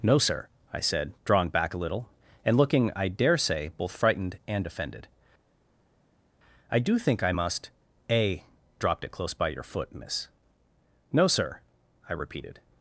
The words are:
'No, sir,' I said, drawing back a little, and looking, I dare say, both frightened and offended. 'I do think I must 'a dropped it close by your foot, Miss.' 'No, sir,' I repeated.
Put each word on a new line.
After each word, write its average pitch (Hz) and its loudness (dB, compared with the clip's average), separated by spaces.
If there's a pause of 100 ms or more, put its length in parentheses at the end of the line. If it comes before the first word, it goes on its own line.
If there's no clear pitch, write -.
'No, 131 6
sir,' 80 0 (260)
I 76 -6
said, 78 -2 (120)
drawing 92 4
back 82 0
a 90 -8
little, 92 -6 (360)
and 113 4
looking, 131 4
I 95 -2
dare 131 2
say, 78 -2
both 90 -4
frightened 95 0
and 101 -2
offended. - -8 (1600)
'I 117 4
do 196 4
think 131 2
I 92 2
must 87 -2 (400)
'a 107 2 (340)
dropped 87 0
it - -10
close - -6
by 85 -2
your - -6
foot, - -6
Miss.' - -10 (840)
'No, 165 4
sir,' 85 -2 (480)
I 90 -4
repeated. 73 -10 (220)